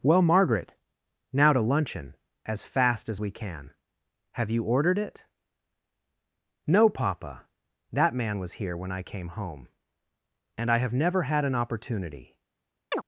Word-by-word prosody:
"Well, 165 +7 +6
Margaret, 165 - +4 0.6
now 145 +3 +6
to 130 - +3
luncheon 110 - -1 0.3
as 110 -1 -4
fast 125 -3 +1
as 110 -2 -5
we 105 -1 -3
can. 85 -10 -10 0.6
Have 120 -3 -2
you 115 0 0
ordered 145 - +2
it?" 210 0 -5 1.4
"No, 210 +8 +7
papa; 100 - -5 0.4
that - - +3
man 110 -5 -2
was 90 +3 -7
here 90 -3 -4
when 95 +1 -7
I 95 0 -5
came 90 -3 -9
home, 85 - -9 0.9
and 115 +1 -1
I 115 - +6
have 125 -1 -1
never 175 +8 +2
had 150 0 0
an 135 -2 0
opportunity." 110 - -5
115 Hz, 140 wpm, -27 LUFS, 95-140 Hz, 1.4 s, No